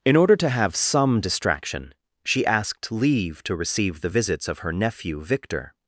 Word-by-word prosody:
In 135 +2 +5
order 185 +6 +8
to 170 -5 0
have 110 - 0
some 135 -6 +3
distraction, 90 -7 -2 0.3
she - - +2
asked 110 0 -1
leave 110 - 0
to 95 - -3
receive 85 0 -2
the - - -3
visits 115 -3 -1
of - - -5
her 80 - -5
nephew 90 -6 -4
Victor. 80 - -4
110 Hz, 175 wpm, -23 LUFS, 85-130 Hz, 0.3 s, order